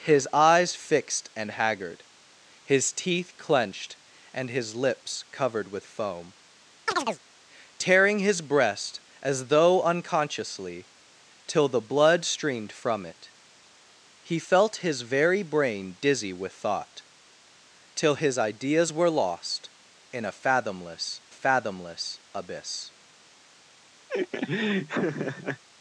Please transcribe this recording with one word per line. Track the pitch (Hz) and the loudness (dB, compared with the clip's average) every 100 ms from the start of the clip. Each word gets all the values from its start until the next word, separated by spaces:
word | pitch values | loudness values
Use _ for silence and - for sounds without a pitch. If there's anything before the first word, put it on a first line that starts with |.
His | - 147 131 | 6 6 6
eyes | 143 156 170 175 | 6 8 6 4
fixed | - - 147 - - - | -4 0 0 2 -8 -6
and | 110 104 | -8 -8
haggard, | 107 113 101 90 - - - - - - - | 0 0 0 -6 -12 -20 -20 -20 -20 -20 -20
his | - 139 123 | 2 2 2
teeth | - 185 175 180 - | -4 -2 -2 -4 -14
clenched, | - 139 107 - - - - - - | 2 2 2 -6 -14 -16 -20 -20 -12
and | - 127 | -8 -4
his | 127 110 | -4 -6
lips | 113 131 - - - - | -2 -2 -2 -8 -12 -12
covered | - 131 113 95 | -4 -2 -2 -6
with | 98 | -10
foam, | - - 107 87 87 - _ _ _ _ - 359 247 180 _ _ _ - - _ | -10 -8 -8 -8 -14 -20 _ _ _ _ -4 -2 -4 -8 _ _ _ -20 -20 _
tearing | - 185 196 208 | 4 6 6 2
his | 196 185 | 0 -2
breast, | 143 143 113 101 - - - - | 2 4 4 0 -10 -12 -20 -8
as | 139 135 127 | -4 -4 2
though | 147 170 185 | 6 6 6
unconsciously, | 160 170 - 165 147 - - - 92 87 - - _ - _ - | 2 -2 -2 -2 -2 -6 -8 -8 -10 -10 -16 -20 _ -20 _ -20
till | - 165 143 | -2 2 2
the | 120 | 0
blood | 107 139 151 175 | 0 4 4 4
streamed | 165 - 151 120 104 | 0 -4 -4 -4 -8
from | - 127 110 | -6 -4 -4
it, | 87 - - - - - - _ _ - _ _ | -6 -16 -20 -20 -20 -20 -20 _ _ -20 _ _
he | - 165 | -6 -6
felt | - 185 214 - | 2 4 4 0
his | 180 131 | -4 -4
very | 117 135 160 190 | -2 2 2 0
brain | 170 151 135 101 95 90 | 0 0 0 -2 -8 -2
dizzy | 139 127 101 | 0 0 -4
with | 90 92 | -8 -10
thought, | - 110 92 - - - _ _ _ _ _ _ _ _ | -6 -4 -4 -6 -18 -20 _ _ _ _ _ _ _ _
till | - 156 | 0 0
his | 139 151 123 | 2 0 0
ideas | 110 107 135 156 165 | -2 -2 0 2 0
were | 151 175 | 2 0
lost | 151 95 85 - - - _ _ _ _ | 2 -2 -4 -8 -10 -12 _ _ _ _
in | 127 | -8
a | 104 | -8
fathomless | - 135 127 110 92 87 82 - - _ | -4 2 2 0 -8 -12 -10 -10 -10 _
fathomless | - 135 131 110 95 87 85 - - _ | -4 0 0 0 -8 -12 -12 -12 -12 _
abyss. | 101 92 82 - - - - _ _ - _ _ _ _ _ _ _ _ 494 - - 247 190 214 196 151 - 165 151 139 139 135 139 _ _ | -10 -10 -12 -10 -12 -14 -20 _ _ -20 _ _ _ _ _ _ _ _ -4 -4 -6 -4 -4 -2 -2 -4 -4 -4 -4 -8 -8 -10 -10 _ _